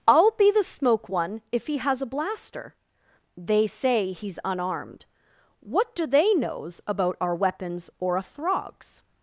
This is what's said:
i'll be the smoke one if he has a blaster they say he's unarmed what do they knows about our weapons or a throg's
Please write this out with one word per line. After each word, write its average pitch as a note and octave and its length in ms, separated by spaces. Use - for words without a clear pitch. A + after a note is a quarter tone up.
i'll E4 240
be G4+ 200
the G4+ 120
smoke - 460
one F#3+ 320
if - 160
he D4 100
has B3+ 240
a C#4 40
blaster C#4+ 720
they G#3+ 300
say A3 440
he's F#3 320
unarmed F3+ 640
what D#4 360
do E4 120
they D#4 260
knows F3 540
about F3+ 340
our F3 140
weapons F3+ 640
or F3+ 180
a F#3+ 60
throg's - 800